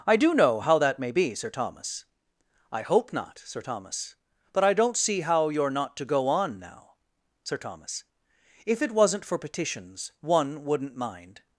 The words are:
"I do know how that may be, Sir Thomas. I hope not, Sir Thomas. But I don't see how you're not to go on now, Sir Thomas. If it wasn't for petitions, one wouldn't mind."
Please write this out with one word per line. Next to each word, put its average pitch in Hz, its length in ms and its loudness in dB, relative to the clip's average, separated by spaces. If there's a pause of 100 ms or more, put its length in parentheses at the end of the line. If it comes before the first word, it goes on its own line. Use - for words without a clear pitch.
"I 214 80 6
do 302 180 4
know 139 260 6
how 156 200 4
that 139 200 2
may 123 120 -4
be, 131 240 0
Sir - 140 -8
Thomas. 90 560 -8 (680)
I 113 100 -4
hope 180 320 2
not, - 320 -6
Sir - 160 -10
Thomas. 101 540 -10 (380)
But 190 100 2
I 202 100 6
don't 226 240 2
see 196 240 0
how 160 280 2
you're 147 200 0
not 139 280 -4
to 143 80 -6
go 131 220 2
on 147 320 0
now, - 340 -18 (500)
Sir 147 140 -6
Thomas. 85 460 -12 (640)
If 226 160 0
it 302 100 -2
wasn't 208 340 4
for 175 120 -4
petitions, 101 840 -8
one 151 440 0
wouldn't 139 320 -2
mind." 95 460 -10 (160)